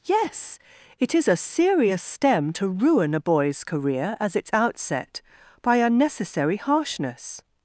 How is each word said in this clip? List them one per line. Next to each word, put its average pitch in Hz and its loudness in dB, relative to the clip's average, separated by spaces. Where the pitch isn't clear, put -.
"Yes; - -4
it 254 0
is 330 4
a 180 4
serious 311 2
stem 165 0
to 196 -4
ruin 190 2
a 160 0
boy's 147 0
career 139 -2
as 202 -4
its - -2
outset - -4
by 240 2
unnecessary 233 0
harshness. - -4